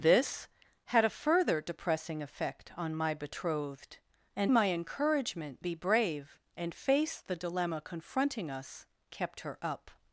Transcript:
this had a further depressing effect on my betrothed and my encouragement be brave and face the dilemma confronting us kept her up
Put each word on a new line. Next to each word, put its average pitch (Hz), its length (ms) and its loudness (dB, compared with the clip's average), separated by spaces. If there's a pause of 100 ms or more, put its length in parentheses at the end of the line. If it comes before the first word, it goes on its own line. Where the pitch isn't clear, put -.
this - 460 4 (380)
had 226 200 4
a 214 60 0
further 294 500 2
depressing 160 600 -2
effect - 520 -6
on 160 200 -2
my 156 180 0
betrothed 147 880 -4 (360)
and 202 160 2
my 226 200 6
encouragement 180 960 -2
be 170 160 -4
brave 175 640 0 (160)
and 170 200 -6
face 294 480 2
the 185 120 -4
dilemma 170 460 -2
confronting 190 680 -4
us - 340 -10 (260)
kept - 300 -6
her - 220 -6
up 151 280 -4 (220)